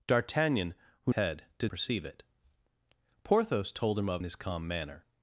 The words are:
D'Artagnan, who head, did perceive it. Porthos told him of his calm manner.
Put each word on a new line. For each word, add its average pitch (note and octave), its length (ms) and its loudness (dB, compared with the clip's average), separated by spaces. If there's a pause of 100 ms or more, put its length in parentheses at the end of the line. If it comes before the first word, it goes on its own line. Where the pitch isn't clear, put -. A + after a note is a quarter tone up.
D'Artagnan, A#2+ 640 2 (300)
who B2+ 100 2
head, F2+ 360 0 (120)
did A2+ 140 -2
perceive G2+ 360 -4
it. - 180 -12 (1000)
Porthos G3+ 500 2
told G#2+ 260 2
him G2+ 100 0
of F2+ 140 -2
his F2 120 -6
calm E2+ 320 -4
manner. D#2 380 -6 (180)